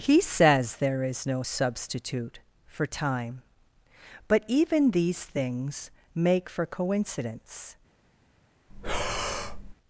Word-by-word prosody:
He 290 +4 +7
says 145 - +6
there 135 -2 0
is 130 0 -3
no 130 -1 -2
substitute 125 -1 -3 0.3
for - - -3
time. 125 -3 -4 0.9
But 215 0 +4
even 295 0 +4
these 175 -1 +1
things 130 +1 -4 0.2
make 180 +2 +2
for 170 -2 -3
coincidence. 180 - -4
145 Hz, 90 wpm, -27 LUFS, 130-185 Hz, 0.9 s, He